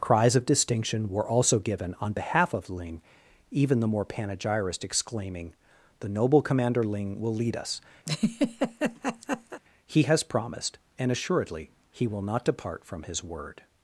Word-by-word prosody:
Cries 120 +4 +6
of 125 -2 +3
distinction 115 -6 +3
were 105 +3 -1
also 120 0 +5
given 95 -4 -4
on 105 0 -2
behalf 175 +10 +2
of - - -6
Ling, 85 -2 -10 0.5
even 140 -3 +3
the 115 - +2
more 105 -2 0
panegyrist 100 -3 -3
exclaiming: 90 -7 -3 0.5
"The - - -7
noble 125 +9 +5
Commander 125 -3 +2
Ling 100 -1 -4
will 110 0 -2
lead 115 0 -1
us! - - -4 2.1
He 155 - +5
has 155 +2 +4
promised, - - -3 0.2
and 125 -1 +1
assuredly 120 - -1 0.2
he 125 - -1
will 105 -3 -5
not 105 +5 -2
depart - - -3
from - - -11
his - - -4
word. - - -12
110 Hz, 145 wpm, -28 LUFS, 100-125 Hz, 2.1 s, Cries